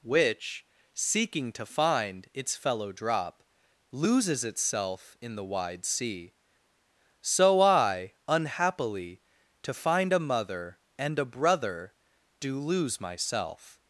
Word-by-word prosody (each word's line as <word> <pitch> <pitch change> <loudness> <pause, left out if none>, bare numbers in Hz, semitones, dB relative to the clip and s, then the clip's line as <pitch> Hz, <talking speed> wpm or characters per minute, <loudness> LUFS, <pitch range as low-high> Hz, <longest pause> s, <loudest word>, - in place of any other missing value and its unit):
which, 485 0 +1 0.3
seeking 170 - 0
to 110 - -9
find 105 - 0
its 135 -2 -2
fellow 105 -4 -3
drop, 95 - -3 0.5
loses 165 - +2
itself 95 -3 -2
in 120 -2 -10
the 100 -2 -8
wide 90 -2 -5
sea, 95 -8 -2 0.9
So 190 +1 +6
I, 100 - +5
unhappily, 150 - -1 0.4
to - - -5
find 185 +3 +1
a 185 - +5
mother 105 - -4 0.2
and 145 +3 -3
a 145 - +1
brother, 130 - 0 0.5
do 135 0 -4
lose 155 - -1
myself." 90 -2 -5
125 Hz, 110 wpm, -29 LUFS, -, 0.9 s, So